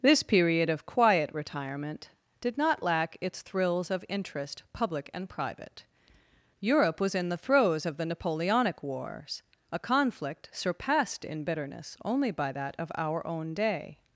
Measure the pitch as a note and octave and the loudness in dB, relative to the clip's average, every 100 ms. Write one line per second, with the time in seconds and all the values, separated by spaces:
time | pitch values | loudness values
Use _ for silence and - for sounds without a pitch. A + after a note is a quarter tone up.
0 | B3+ D4+ - G3 E3+ E3 E3 D#3 - - | 8 6 6 4 6 4 2 0 -2 6
1 | A3+ F3+ D3 D#3 D3 D3 C#3 C#3+ D3 D3+ | 6 6 2 -4 -6 -6 -6 -6 -6 -8
2 | - _ _ _ A#3+ A#3 D#4 - F3+ E3 | -14 _ _ _ -4 0 0 2 2 0
3 | E3 - F3+ - - F#3+ F#3 F3 F3 F#3 | 0 -4 -8 -8 -6 0 2 0 -2 -6
4 | G3+ G3+ F#3+ D3 C#3+ - _ - A3 D#3 | -4 -6 -4 -6 -8 -10 _ -4 -2 -2
5 | - F3 F#3 - C3 - - - - _ | -6 -10 -8 -6 -6 -6 -16 -18 -20 _
6 | _ - _ _ _ _ G3+ D4 F3+ - | _ -20 _ _ _ _ 2 4 4 2
7 | G3 F#3 F3 F3 - C#4 G#3 D#3 E3+ D3 | 0 0 -2 -4 4 6 6 4 -2 -4
8 | E3 E3+ F3+ D#3 F3 A3+ A3+ - C#3+ C3 | -4 -2 -2 -2 2 2 2 -2 -6 -6
9 | C3 - D3+ - _ _ _ E3+ - C4 | -6 -10 -10 -12 _ _ _ -8 0 2
10 | C4+ - C#3+ D#3 - - F#3 E3+ - D4+ | 2 0 -8 -8 -14 -4 -4 -2 0 2
11 | G#3+ - - D#3 D3+ D#3 C#3+ - - - | 0 -4 -8 -6 -4 -4 -4 -10 -14 -8
12 | - C4 C4 D#3 C#3+ C3+ C#3 - E3 - | -2 0 0 0 -4 -4 -6 -6 -6 -4
13 | D#3 E3 - E3 D#3+ D#3+ G#3+ E3 - - | -2 -2 -4 -6 -4 -2 0 0 -6 -16
14 | _ | _